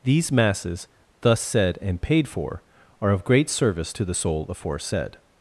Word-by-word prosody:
"These 150 +5 +3
masses, 100 -7 +1 0.3
thus 115 -1 +4
said 95 -6 +1
and 90 -3 -4
paid 155 +2 +2
for, - - -7 0.4
are 100 - +2
of 100 -1 +1
great 135 +4 +4
service 85 -6 0
to 110 - -3
the 90 -2 -5
soul 80 -4 -1
aforesaid. - - -5
100 Hz, 165 wpm, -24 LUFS, 90-130 Hz, 0.4 s, thus